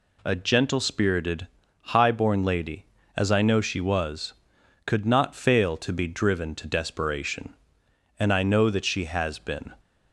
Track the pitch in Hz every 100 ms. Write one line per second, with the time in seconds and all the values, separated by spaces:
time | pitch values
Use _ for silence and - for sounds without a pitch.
0 | _ _ - 95 - 120 135 135 - -
1 | 98 92 82 85 90 _ _ _ - 117
2 | 120 110 110 101 95 90 80 76 _ _
3 | _ - 101 101 107 110 104 98 92 98
4 | 80 78 - _ _ _ _ _ - 113
5 | 104 123 151 - - 123 92 80 - 90
6 | 87 85 104 90 80 78 78 82 82 -
7 | 78 73 71 - - - _ _ _ _
8 | _ _ 104 95 95 104 110 98 - 98
9 | 80 85 80 73 - 73 - - _ _
10 | _